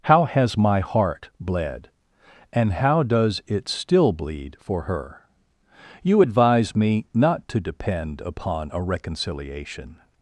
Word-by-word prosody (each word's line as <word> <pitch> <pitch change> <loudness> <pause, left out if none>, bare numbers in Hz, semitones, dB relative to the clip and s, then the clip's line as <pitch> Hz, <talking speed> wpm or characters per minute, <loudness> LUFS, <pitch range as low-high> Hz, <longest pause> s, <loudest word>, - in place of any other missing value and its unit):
How 160 +2 +7
has 125 -8 +1
my 105 -2 +4
heart 90 - -1
bled, 90 -3 -5 0.6
and 115 -4 +1
how 140 - +3
does 115 -5 +1
it 100 -2 -4
still 180 -4 +3
bleed 75 -2 -10
for - - -5
her! - - -7 0.8
You 195 +2 +5
advise 120 - +4
me 110 0 +1
not - - +2
to - - -1
depend 80 -4 -6
upon 80 -2 -6
a 85 - -4
reconciliation. 75 -5 -7
105 Hz, 130 wpm, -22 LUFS, 80-120 Hz, 0.8 s, How